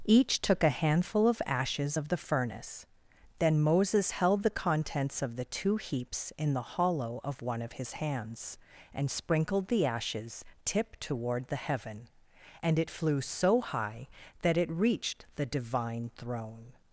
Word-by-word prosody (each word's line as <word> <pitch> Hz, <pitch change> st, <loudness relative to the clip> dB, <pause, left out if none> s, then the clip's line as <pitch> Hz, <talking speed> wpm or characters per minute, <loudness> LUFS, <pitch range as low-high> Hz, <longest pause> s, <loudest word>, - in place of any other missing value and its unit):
Each 230 Hz, +5 st, +7 dB
took 190 Hz, -3 st, +3 dB
a 160 Hz, -, +8 dB
handful 170 Hz, -, +3 dB
of 235 Hz, -1 st, +2 dB
ashes 140 Hz, +3 st, 0 dB
of 150 Hz, -2 st, -2 dB
the 180 Hz, -, 0 dB
furnace, 125 Hz, -, -3 dB, 0.5 s
then 160 Hz, -2 st, +4 dB
Moses 185 Hz, +6 st, +4 dB
held 195 Hz, +3 st, +3 dB
the 220 Hz, -, +4 dB
contents 155 Hz, -7 st, -1 dB
of 120 Hz, -3 st, -3 dB
the 125 Hz, -, -4 dB
two 200 Hz, -, 0 dB
heaps 130 Hz, -11 st, -5 dB
in 150 Hz, -1 st, 0 dB
the 125 Hz, -3 st, -5 dB
hollow 155 Hz, -10 st, 0 dB
of 140 Hz, -2 st, -5 dB
one 120 Hz, -1 st, -3 dB
of 115 Hz, -, -9 dB
his 130 Hz, -3 st, -7 dB
hands, 125 Hz, -7 st, -5 dB, 0.3 s
and 140 Hz, 0 st, -2 dB
sprinkled 180 Hz, -, 0 dB
the 210 Hz, -9 st, +3 dB
ashes 115 Hz, -2 st, -4 dB, 0.2 s
tip 220 Hz, +2 st, 0 dB
toward 120 Hz, -2 st, -3 dB
the 145 Hz, -, -2 dB
heaven, 115 Hz, -6 st, -5 dB, 0.5 s
and 165 Hz, -1 st, +2 dB
it 160 Hz, 0 st, +1 dB
flew 155 Hz, -4 st, 0 dB
so 185 Hz, -, +3 dB
high 115 Hz, -, -5 dB, 0.3 s
that 170 Hz, -2 st, +4 dB
it 175 Hz, 0 st, +2 dB
reached 205 Hz, +5 st, 0 dB
the 145 Hz, -, -1 dB
Divine 120 Hz, -3 st, -3 dB
throne. 115 Hz, 0 st, -9 dB
145 Hz, 160 wpm, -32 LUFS, 120-175 Hz, 0.5 s, a